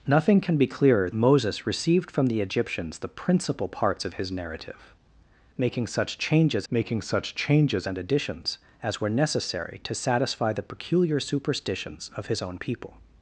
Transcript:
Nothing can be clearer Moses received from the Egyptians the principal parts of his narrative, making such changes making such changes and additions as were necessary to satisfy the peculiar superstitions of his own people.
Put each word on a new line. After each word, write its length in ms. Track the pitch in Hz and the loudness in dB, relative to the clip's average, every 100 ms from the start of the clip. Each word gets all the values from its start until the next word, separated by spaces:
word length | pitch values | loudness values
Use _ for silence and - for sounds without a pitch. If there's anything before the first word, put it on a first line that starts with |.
| - | 4
Nothing 340 | 147 160 196 | 4 6 4
can 160 | - 156 | 4 2
be 80 | |
clearer 460 | 131 - 139 113 90 | 2 4 4 6 2
Moses 540 | 107 120 143 107 - - | 2 4 6 2 -2 -4
received 420 | 101 160 175 170 | -2 2 2 2
from 180 | - 131 | 0 0
the 120 | 113 | 0
Egyptians 600 | 98 120 113 - 82 - | 0 -2 -2 -4 -8 -8
the 100 | - | -12
principal 580 | - - 180 - - 101 | -6 0 0 0 -4 -6
parts 380 | - 107 92 | 0 0 0
of 80 | 92 | -6
his 180 | - 95 | -6 -6
narrative, 640 | 92 85 78 - - - _ _ _ _ _ _ - | -6 -6 -10 -12 -16 -20 _ _ _ _ _ _ -2
making 300 | 123 - 117 | -2 0 -2
such 300 | - 104 - | -2 -2 -4
changes 480 | - 156 156 113 - | 2 4 4 2 0
making 320 | 117 107 113 | -2 0 -4
such 320 | - 101 - | 0 -2 -2
changes 520 | - - 147 147 101 | -8 2 4 4 2
and 140 | 98 92 | -2 -6
additions 600 | 92 139 - 85 - - _ _ | -2 -2 -2 -6 -8 -10 _ _
as 200 | 117 - | -6 -2
were 80 | 107 | -2
necessary 720 | 113 151 117 - 87 82 98 | 0 0 0 -4 -6 -8 -12
to 120 | - | -8
satisfy 580 | 113 - 123 127 - 113 | -4 0 0 0 0 -2
the 100 | 101 | -2
peculiar 560 | - - - 170 175 147 | -6 -14 0 2 2 0
superstitions 920 | - 143 - 135 - 95 - 73 - - | -2 -2 -2 -4 -4 -6 -8 -12 -12 -10
of 100 | - | -4
his 160 | 113 | -4
own 160 | 95 90 | -4 -6
people. 400 | - 117 - - - _ | -6 -6 -8 -16 -20 _